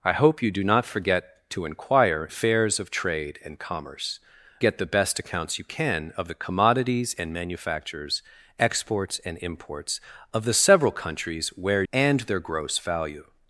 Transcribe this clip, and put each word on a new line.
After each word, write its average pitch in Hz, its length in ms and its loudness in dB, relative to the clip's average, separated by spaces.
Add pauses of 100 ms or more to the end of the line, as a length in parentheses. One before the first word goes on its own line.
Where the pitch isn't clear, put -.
I 92 100 2
hope 156 280 4
you 117 80 2
do 98 140 -2
not 107 240 4
forget - 600 -2
to 90 160 -6
inquire 82 600 2
affairs 113 520 0
of 98 120 -8
trade 78 520 -4
and 76 160 -12
commerce, - 600 -8 (400)
get 110 180 2
the 95 80 -2
best 98 340 2
accounts - 380 -6
you - 80 -10
can 85 520 -2
of 90 100 -4
the 82 80 -10
commodities 120 840 2
and 82 160 -6
manufactures, 82 880 -6 (380)
exports 107 680 -2
and 82 140 -8
imports 80 640 -8 (340)
of 110 100 0
the 117 80 2
several 151 380 8
countries 80 580 -6
where 98 440 2
and 139 300 4
their 101 180 -2
gross 80 400 -4
value. 78 460 -4 (240)